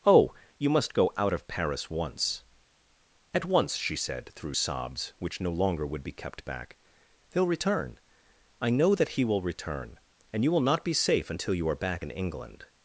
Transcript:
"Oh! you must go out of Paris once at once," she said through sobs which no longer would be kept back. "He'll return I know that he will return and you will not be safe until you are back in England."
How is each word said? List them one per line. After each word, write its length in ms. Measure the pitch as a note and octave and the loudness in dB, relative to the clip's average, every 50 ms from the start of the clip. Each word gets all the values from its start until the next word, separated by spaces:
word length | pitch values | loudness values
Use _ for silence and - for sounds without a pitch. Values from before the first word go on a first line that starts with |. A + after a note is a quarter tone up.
| _ | _
"Oh! 300 | G3+ G3 C#3+ - - - - - _ _ | 10 10 10 8 6 -2 -16 -20 _ _
you 120 | _ C#3+ C#3+ | _ 0 2
must 260 | D3+ D#3 - - - | 2 2 0 2 2
go 160 | A#2 F#2 F2+ - | 4 4 4 2
out 160 | G2+ G#2 G2 | 0 0 0
of 160 | F2+ E2 - | 0 -2 -4
Paris 420 | - - F#2+ E2+ D2+ C#2+ - - - | -8 -6 -4 -2 -2 -2 -4 -6 -6
once 540 | D#2+ D#2+ D#2+ C2+ A#1+ - - - - - - _ _ _ _ _ _ _ _ _ _ _ _ _ _ _ _ _ - | -4 -4 -4 -4 -4 -4 -4 -4 -4 -8 -14 _ _ _ _ _ _ _ _ _ _ _ _ _ _ _ _ _ -6
at 120 | - - | -6 -2
once," 300 | F3+ F#3+ E3 G2+ C#2+ - | 2 2 2 2 0 -4
she 200 | - - - D2+ | -6 -6 -6 -4
said 360 | D2+ - - C#2 B1+ A#1+ - - | -4 -6 -6 -6 -8 -10 -12 -16
through 220 | - - D2+ | -10 -8 -6
sobs 600 | C#2 - - - C#2+ C2 B1 B1+ C2 - - - - _ | -4 -4 -4 -2 -4 -4 -6 -6 -8 -10 -10 -12 -10 _
which 220 | F#2 E2+ - - | -8 -8 -6 -4
no 100 | F#2 F2+ | -4 -2
longer 340 | E2+ E2+ F#2+ F#2+ F2 D2+ D2+ | 0 2 2 2 2 0 -2
would 160 | C#2+ D2 D2 | -4 -6 -6
be 100 | C#2 C#2+ | -8 -10
kept 320 | - - - C#2 - - - | -12 -10 -12 -12 -12 -10 -10
back. 320 | - C2 B1 B1 _ - _ _ _ _ _ _ _ _ _ _ _ | -10 -10 -10 -10 _ -18 _ _ _ _ _ _ _ _ _ _ _
"He'll 140 | - F3+ F#3 | -2 0 0
return 520 | F3 F3 - - G3 G#3 F3 - B1+ - - _ _ _ _ _ _ _ _ _ _ _ _ | 0 0 0 0 0 0 0 -4 -6 -10 -16 _ _ _ _ _ _ _ _ _ _ _ _
I 100 | A#2+ A#2 | 0 2
know 240 | A#2+ C3 D#3 F#3+ G3+ | 4 4 6 4 4
that 160 | - D#3+ - | 4 2 0
he 140 | - - B2+ | 2 0 2
will 180 | A2+ G#2 G2 | 2 2 2
return 560 | F2+ F2 E2 - - - D2+ C#2 B1 A1+ B1 - _ _ _ _ _ _ | 2 -2 -4 -4 -6 -6 -6 -6 -6 -10 -14 -20 _ _ _ _ _ _
and 120 | - G#2 A#2+ | -2 0 2
you 60 | D3+ | 2
will 100 | F3 E3 | 4 4
not 240 | B2+ C3 D#3 E3 - | 4 2 2 0 0
be 80 | E3+ | -2
safe 380 | D#3 - - - E3 G2+ - - | -2 0 2 2 2 0 0 -4
until 240 | E2+ F2 - - F#2+ | -8 -6 -2 -2 -2
you 140 | F2 E2 D#2+ | 0 0 0
are 60 | D2+ | 0
back 300 | - - F#2 F2 E2 | -2 -2 -4 -4 -4
in 80 | D#2+ C#2+ | -8 -8
England." 560 | - F2 F#2+ F2+ D2+ C2+ A#1+ A#1 G#1 - - _ _ _ | -6 -4 -4 -4 -4 -6 -12 -14 -16 -20 -20 _ _ _